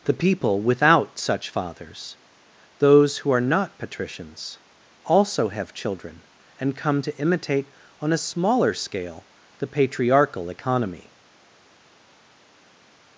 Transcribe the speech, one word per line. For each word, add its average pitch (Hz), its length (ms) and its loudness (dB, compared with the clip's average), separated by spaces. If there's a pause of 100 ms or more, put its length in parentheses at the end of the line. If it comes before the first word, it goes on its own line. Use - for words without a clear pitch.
The 143 100 0
people 131 480 0
without 127 560 4
such - 320 -4
fathers, 85 640 -10 (640)
those 143 400 6
who 143 140 -2
are 123 100 2
not 156 360 -2
patricians, - 840 -12 (440)
also 160 460 2
have 98 240 -8
children 85 500 -8 (340)
and 135 160 -2
come 143 280 -2
to 143 180 -8
imitate 147 520 -2 (300)
on 151 120 -2
a 160 120 -2
smaller 180 500 0
scale 87 520 -8 (320)
the 135 100 -6
patriarchal 131 840 2
economy. 110 640 -4 (2000)